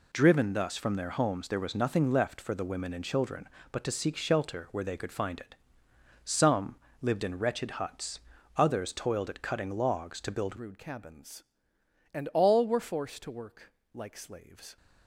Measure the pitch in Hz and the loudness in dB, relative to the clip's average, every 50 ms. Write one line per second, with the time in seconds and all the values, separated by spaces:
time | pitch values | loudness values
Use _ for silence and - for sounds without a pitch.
0 | _ _ - - 135 165 170 151 120 101 95 104 95 87 - - - 113 101 95 | _ _ 2 8 8 8 8 8 4 2 2 0 -2 -2 -4 -4 -2 -2 -2 0
1 | 90 87 - - 127 107 92 90 90 - 104 98 92 - - 101 117 131 - 175 | -2 -4 0 0 0 0 0 -4 -4 -2 -2 -2 -2 -2 0 0 0 2 4 2
2 | 147 131 127 135 107 - - - - - 107 92 95 90 95 92 92 90 87 87 | 4 4 4 4 4 2 -2 -12 -6 -6 -4 -4 -4 -4 -4 -4 -4 -4 -6 -6
3 | 90 - - 135 131 - 95 87 85 - - - - - - 123 - 139 - - | -6 -2 0 0 0 0 -4 -12 -12 -16 -20 -20 -20 -8 -8 -4 -4 -4 -6 -2
4 | - 156 156 - - - 160 156 - - - 87 82 - - 101 98 95 90 85 | -2 -2 -2 -2 2 4 4 4 4 0 -8 -10 -10 -6 -4 -4 -2 -2 -4 -6
5 | - 90 - - 110 92 87 - - _ - _ _ _ _ _ _ _ _ _ | -8 -8 -4 -4 -4 -4 -4 -8 -12 _ -20 _ _ _ _ _ _ _ _ _
6 | _ - - - _ - - - 160 156 135 98 98 - - _ _ - _ _ | _ -20 -20 -18 _ -4 2 6 6 6 6 4 2 -4 -8 _ _ -20 _ _
7 | - 120 113 98 107 92 90 90 107 120 117 - 131 113 - - 95 - - - | 0 0 0 2 0 -4 -2 0 0 0 0 -2 -6 -6 -4 -6 -6 -6 -6 -10
8 | - - - - - - - - _ _ _ - 147 160 135 98 92 - - - | -10 -10 -10 -14 -16 -20 -20 -20 _ _ _ 4 4 4 4 0 -2 -4 -8 -2
9 | - 123 113 104 98 95 - - - - 127 110 98 95 98 104 123 131 107 85 | 0 0 0 0 -2 -4 -6 -8 -6 -6 -4 -4 -4 -6 -2 0 0 0 0 -2
10 | 85 87 - - - - 98 113 104 98 104 107 120 104 95 - - 160 139 117 | -4 -12 -14 -8 -8 -6 -4 -2 -4 -4 -6 -8 -14 -14 -14 -14 -14 -14 -12 -12
11 | 95 82 80 71 69 - - - _ _ _ _ _ _ _ _ _ _ _ _ | -14 -16 -20 -18 -20 -18 -20 -20 _ _ _ _ _ _ _ _ _ _ _ _
12 | _ _ - 151 139 - - 165 180 202 214 233 240 214 233 240 - - 180 151 | _ _ -10 -8 -8 -2 2 4 6 8 8 6 6 4 0 -2 -2 -2 -4 -4
13 | 143 - - - - 151 120 117 113 - _ - - - _ _ _ _ _ 120 | -4 -6 -10 -12 -12 -12 -10 -10 -12 -12 _ -20 -20 -20 _ _ _ _ _ -12
14 | 110 107 - - - - 101 85 - - 82 - - - - _ _ _ _ _ | -12 -10 -12 -16 -16 -14 -14 -16 -16 -20 -20 -20 -20 -20 -20 _ _ _ _ _
15 | _ | _